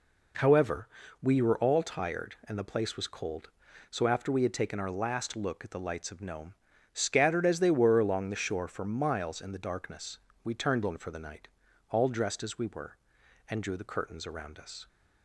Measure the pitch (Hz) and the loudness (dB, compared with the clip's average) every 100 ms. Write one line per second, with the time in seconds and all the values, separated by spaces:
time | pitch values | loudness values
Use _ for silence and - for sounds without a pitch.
0 | _ _ _ - 135 147 120 71 - - | _ _ _ 2 6 8 6 -2 -6 -20
1 | - - 123 135 117 113 123 156 160 - | -20 -2 2 4 4 4 4 4 0 -4
2 | 87 82 - - - 104 104 117 113 - | -4 -4 -8 -14 -8 -6 -4 -2 -2 -4
3 | 98 - 82 78 - _ _ - - - | -10 -6 -6 -6 -12 _ _ -20 -14 0
4 | 120 120 - 135 123 - 110 104 95 92 | 2 2 2 2 2 2 -2 0 -4 -2
5 | 113 123 - 113 98 80 - 90 90 87 | -2 -2 -6 -4 -4 -4 -10 -8 -6 -6
6 | - 92 98 80 80 - _ _ _ - | -8 -10 -10 -8 -12 -18 _ _ _ -4
7 | - 139 147 170 175 170 180 143 117 113 | 2 4 4 4 2 4 4 6 8 8
8 | 104 95 95 101 - 92 87 - 98 117 | 4 2 -2 -4 -2 -2 -4 -6 -4 -2
9 | 147 117 85 80 92 95 95 90 - 78 | 0 0 -4 -6 -10 -8 -6 -6 -8 -14
10 | - - _ _ 113 113 143 127 104 82 | -14 -16 _ _ -6 -2 0 2 0 -4
11 | - 80 80 78 - _ _ _ _ 113 | -10 -10 -12 -16 -20 _ _ _ _ 2
12 | 131 117 104 - 107 - 113 - 73 - | 2 2 -2 -2 -8 -4 -6 -6 -14 -16
13 | _ _ _ _ - 113 98 92 - - | _ _ _ _ -6 -4 -4 -6 -4 -4
14 | - 80 85 80 76 76 - - - _ | -4 -8 -10 -10 -12 -16 -16 -16 -16 _
15 | _ _ | _ _